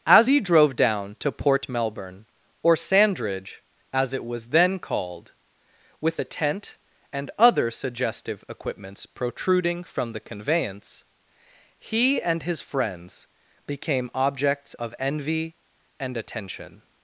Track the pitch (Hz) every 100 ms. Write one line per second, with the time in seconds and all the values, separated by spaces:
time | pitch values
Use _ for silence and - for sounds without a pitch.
0 | - 190 233 285 180 165 151 123 123 107
1 | 101 104 143 - 143 135 - 120 113 107
2 | 92 95 113 _ _ _ 170 165 - 196
3 | 208 165 110 95 95 - _ _ _ 131
4 | 131 127 117 120 117 156 180 190 - 113
5 | 90 87 - _ _ _ _ _ _ _
6 | 160 - 135 - 151 185 - - _ _
7 | _ 143 143 - 240 165 117 - 135 120
8 | 120 - - 104 - 120 120 - 98 98
9 | - - 123 - - 185 170 175 175 -
10 | 120 107 - 104 110 165 117 98 - -
11 | _ _ _ _ _ _ _ _ - 220
12 | 254 277 175 165 147 165 - 139 113 87
13 | 87 - - _ _ _ - 143 - 131
14 | 123 131 135 131 139 143 - - 117 -
15 | 135 151 139 160 160 _ _ _ _ _
16 | 131 117 - 113 98 - 85 95 _ _